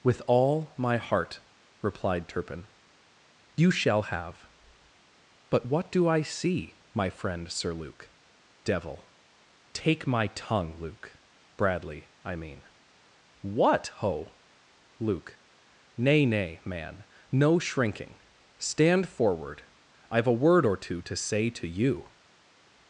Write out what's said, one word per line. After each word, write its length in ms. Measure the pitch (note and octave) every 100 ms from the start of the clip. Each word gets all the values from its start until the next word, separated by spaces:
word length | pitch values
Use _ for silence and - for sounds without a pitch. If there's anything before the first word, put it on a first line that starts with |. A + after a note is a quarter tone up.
"With 200 | B2+ A#2
all 480 | - B2 C3+ D#3 D#3 -
my 200 | B2 A#2+
heart," 440 | - G2+ E2+ - _ _ _ _
replied 440 | G#2 - G2 F2+ F2
Turpin. 380 | F2+ - E2 F#2+ _ _ _ _ _ _ _ _
"You 140 | - F3
shall 340 | - C3 G#2+
have 440 | G#2 E2+ E2+ - - _ - _ _ _ _ _ _ _ _
but 140 | B2
what 260 | A#2+ D3 -
do 160 | F3+ E3+
I 140 | D#3+
see, 580 | D3+ - F3 E3+ D#2+ - _
my 160 | A2 F#2+
friend 420 | - G2 F2 E2+
Sir 220 | - F#2
Luke? 400 | E2 D2+ - - _ _ _ _ _
Devil 440 | - F2+ E2 C#2 - _ _ _ _ _ _
take 340 | - D#3+ D#3+ -
my 180 | A#2+ G#2
tongue, 520 | - - A2 E2 E2
Luke 380 | D#2+ G#2 - - _ _ _
Bradley, 540 | - G2+ F2 E2 D#2 - _
I 100 | G2+
mean. 280 | F2 D#2+ C#2 - _ _ _ _ _ _ _
What, 460 | G2+ A2 A3+ - - -
ho! 380 | G#2 D#2 D2+ _ _ _ _ _ _ _
Luke 420 | A2 F2 - - _ _ _ _ _
nay, 300 | - B2+ D3+
nay, 360 | C3+ G#2+ F2 E2
man, 380 | G2 F2 D#2 E2 - - -
no 280 | C3 D3 E3+
shrinking 600 | - - A2+ - - - _ _ _ _
stand 500 | - - D#3+ F#3 F3+
forward; 580 | - A2+ E2 C#2+ D2+ - _ _ _ -
I've 240 | A2+ A#2+
a 80 | A#2
word 240 | D3+ F3+
or 120 | B2 F#2
two 260 | - F2
to 120 | -
say 360 | F#2+ - G#2+ A#2
to 160 | A#2 F2
you. 440 | F2 A#2 F2+ - _ _ _ _ _ _ _